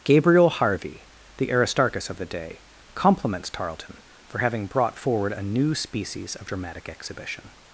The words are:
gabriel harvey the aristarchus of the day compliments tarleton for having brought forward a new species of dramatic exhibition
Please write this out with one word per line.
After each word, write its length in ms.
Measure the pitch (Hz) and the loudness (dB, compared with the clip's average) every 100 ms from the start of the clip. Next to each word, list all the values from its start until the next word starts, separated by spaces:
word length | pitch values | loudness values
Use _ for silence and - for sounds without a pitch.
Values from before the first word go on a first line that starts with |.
gabriel 460 | - 147 165 175 170 | 6 6 8 8 6
harvey 560 | - 113 92 76 - - - - - | 4 0 0 -6 -14 -20 -20 -20 -6
the 140 | 131 | 0
aristarchus 580 | 123 117 - 123 95 - | 2 2 2 0 0 -8
of 100 | 87 | -8
the 80 | 87 | -8
day 360 | 87 82 85 - - - | -8 -10 -14 -20 -20 -16
compliments 560 | - 180 180 123 92 - | 2 4 4 0 -4 -6
tarleton 520 | - 87 80 - - - - - | -8 -8 -8 -14 -20 -20 -20 -10
for 80 | - | -2
having 280 | 120 113 101 | -2 -2 -2
brought 320 | 135 117 - | 0 0 0
forward 360 | 135 110 101 | -2 0 0
a 80 | 104 | -2
new 340 | 98 113 147 151 | -2 0 0 0
species 600 | - 110 95 98 95 - | -4 -6 -6 -8 -10 -12
of 140 | |
dramatic 440 | 98 95 87 82 - | -8 -8 -8 -10 -14
exhibition 640 | 80 - 78 - - - - - | -14 -14 -12 -12 -14 -16 -20 -20